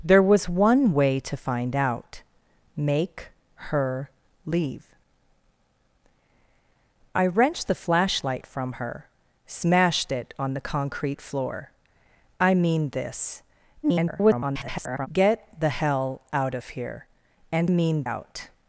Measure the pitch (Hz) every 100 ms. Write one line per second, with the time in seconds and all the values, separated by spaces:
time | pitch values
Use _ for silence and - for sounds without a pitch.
0 | 160 196 190 202 - 175 208 254 254 143
1 | 139 135 - 139 - 123 123 135 139 117
2 | - - _ _ _ _ _ - 147 143
3 | 180 - - _ _ _ - 147 131 131
4 | 139 _ _ _ 165 170 147 127 - _
5 | _ _ _ _ _ _ _ _ _ _
6 | _ _ _ _ _ _ _ _ _ _
7 | _ 196 185 180 269 349 - 180 - 170
8 | 190 - 135 131 - - 127 123 123 -
9 | - _ _ _ - - 170 180 180 -
10 | - 127 113 - 135 135 - 151 139 -
11 | 143 143 - 139 127 95 - _ _ _
12 | _ _ _ _ 185 185 170 160 147 127
13 | 123 - - - _ _ _ - 302 175
14 | 165 - 208 123 143 170 135 - - 131
15 | 135 156 190 226 - - 156 - 151 135
16 | 131 131 _ 143 135 127 - - 120 110
17 | - _ _ _ _ 160 170 175 165 156
18 | 120 107 - - - _